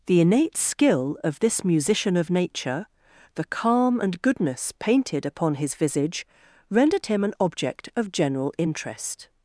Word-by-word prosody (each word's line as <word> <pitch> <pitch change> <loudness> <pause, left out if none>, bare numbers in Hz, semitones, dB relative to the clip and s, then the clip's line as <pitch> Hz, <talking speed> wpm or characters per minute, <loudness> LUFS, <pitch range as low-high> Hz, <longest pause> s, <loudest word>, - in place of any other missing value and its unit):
The 180 -2 +6
innate 240 - +4
skill 150 - +2
of 155 -3 -3
this 225 0 +2
musician 180 +3 +2
of 170 -3 -1
nature, 180 -3 -2 0.5
the 160 - -4
calm 240 +6 +2
and 190 -3 -3
goodness 180 - 0
painted 220 - +1
upon 155 +1 -2
his 145 -1 -3
visage, 150 +1 -2 0.4
rendered 295 - +3
him 210 -2 0
an 205 0 -2
object 155 -8 -2
of 225 -5 -2
general 140 -5 -1
interest." 160 -2 -5
180 Hz, 145 wpm, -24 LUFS, 150-225 Hz, 0.5 s, The